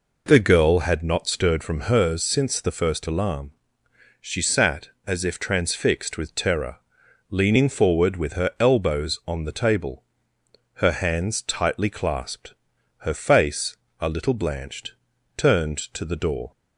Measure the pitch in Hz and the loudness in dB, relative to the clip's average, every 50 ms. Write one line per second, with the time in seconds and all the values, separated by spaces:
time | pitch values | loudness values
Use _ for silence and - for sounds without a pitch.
0 | _ _ _ _ _ - 156 123 98 - 92 82 78 78 87 87 80 90 87 80 | _ _ _ _ _ 6 6 6 8 6 6 6 8 6 4 2 2 0 -2 0
1 | 82 80 85 85 - - - - 95 87 80 76 - - 82 76 - 98 123 117 | 0 -2 -2 -2 -2 -4 -4 0 0 0 0 0 -2 -4 -6 -4 -2 0 2 2
2 | 92 82 82 78 - - - 139 139 127 - - - - - - 85 80 78 - | 2 2 0 -2 -4 -2 -2 -2 -2 -2 -4 -2 -4 -4 -2 0 -2 -2 -2 -2
3 | - 80 80 87 104 101 78 69 69 71 _ _ _ _ _ _ _ _ _ _ | -4 -4 -2 -2 -2 -2 -4 -6 -8 -12 _ _ _ _ _ _ _ _ _ _
4 | _ _ _ _ - - - 92 - - - 139 117 87 69 - - - _ _ | _ _ _ _ -12 -8 -6 -4 -2 0 2 2 2 2 2 -4 -12 -18 _ _
5 | _ - 95 87 90 90 - - - - 101 92 87 - - - - 123 87 - | _ -4 -4 -2 -2 -4 -4 -6 -4 -2 -2 -2 0 -2 -6 -2 0 0 0 0
6 | - - - - 78 - _ - - 101 87 78 67 60 - _ _ _ _ _ | -4 -10 -8 -8 -10 -8 _ -4 -2 -2 -2 0 -4 -8 -10 _ _ _ _ _
7 | _ _ _ _ _ _ 98 92 98 101 110 123 139 139 - - 107 92 85 82 | _ _ _ _ _ _ -2 2 2 4 4 4 4 2 2 2 4 4 6 4
8 | 85 95 95 87 78 71 - 87 90 90 - _ 117 127 135 117 90 82 76 73 | 2 2 2 -2 -6 -4 -2 -2 -4 -4 0 _ 2 4 4 4 2 0 -2 -2
9 | 76 78 - - _ - 85 82 78 76 - - 123 113 110 92 78 67 62 - | -2 -4 -6 -6 _ -6 -6 -4 -6 -6 -6 -2 0 0 0 0 -2 -6 -10 -12
10 | _ _ _ _ _ _ _ _ _ _ _ _ _ _ _ - - 90 82 - | _ _ _ _ _ _ _ _ _ _ _ _ _ _ _ 0 0 0 2 2
11 | 95 87 82 82 87 104 - - - - - - 90 82 - - 101 107 - - | -2 -2 0 0 -2 -2 -4 -4 -6 -6 -4 0 0 -2 0 0 -4 -4 -2 -2
12 | - 82 73 67 62 - - _ _ - _ _ _ _ _ _ _ _ _ _ | -2 -2 -2 -4 -6 -10 -14 _ _ -20 _ _ _ _ _ _ _ _ _ _
13 | - 85 73 - - - 143 117 80 71 67 - - - - _ _ _ _ _ | -6 -6 -6 -4 0 4 4 4 4 2 -2 -6 -8 -8 -10 _ _ _ _ _
14 | 82 80 78 - - 139 127 104 87 80 71 67 65 67 - - _ - _ _ | -6 -4 -4 -2 -2 -2 -2 -2 -2 -4 -4 -6 -10 -12 -14 -14 _ -14 _ _
15 | _ _ _ _ _ _ _ - - 147 110 87 80 76 76 - - - _ - | _ _ _ _ _ _ _ 0 2 4 4 4 0 -2 -4 -6 -8 -10 _ -10
16 | 85 78 87 78 - 82 71 60 60 - _ _ _ _ _ | -6 -6 -4 -2 -2 -2 -2 -4 -8 -12 _ _ _ _ _